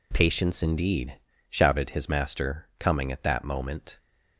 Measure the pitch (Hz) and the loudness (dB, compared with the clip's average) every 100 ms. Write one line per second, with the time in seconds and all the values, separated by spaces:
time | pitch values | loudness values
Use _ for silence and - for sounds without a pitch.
0 | _ - 82 - 87 - 80 78 90 85 | _ 4 4 4 0 2 0 0 0 -2
1 | 62 - _ _ _ - 76 67 69 76 | -4 -12 _ _ _ 4 4 4 -2 -4
2 | - 73 69 - 67 78 - _ - 76 | -2 -2 -2 -2 -4 -4 -12 _ 0 0
3 | 67 65 - 64 71 67 65 78 - - | -2 -4 -2 -2 -4 -6 -4 -8 -12 -20
4 | _ _ _ | _ _ _